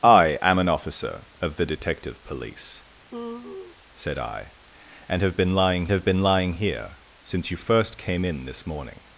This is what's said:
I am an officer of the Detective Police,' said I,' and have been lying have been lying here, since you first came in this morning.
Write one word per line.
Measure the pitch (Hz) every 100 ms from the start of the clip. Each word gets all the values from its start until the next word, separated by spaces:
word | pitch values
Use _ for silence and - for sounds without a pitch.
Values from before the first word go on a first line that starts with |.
I | 120 107 80 71
am | 92 92
an | 90
officer | 78 80 - 55 50 - -
of | 85 76
the |
Detective | 85 78 - 78 67 -
Police,' | - 69 57 - - - - - - 240 233 233 240 381 359 - -
said | - 80 67
I,' | 57 52 - - - - - - -
and | 92
have | 95 87
been | 90
lying | 95 92 90 87
have | 98
been | 95 92
lying | 98 95 92
here, | 87 101 62 50 - - -
since | - 92 -
you | 87
first | - 113 107 -
came | - 90
in | 92 76
this | 64 - -
morning. | 76 64 - -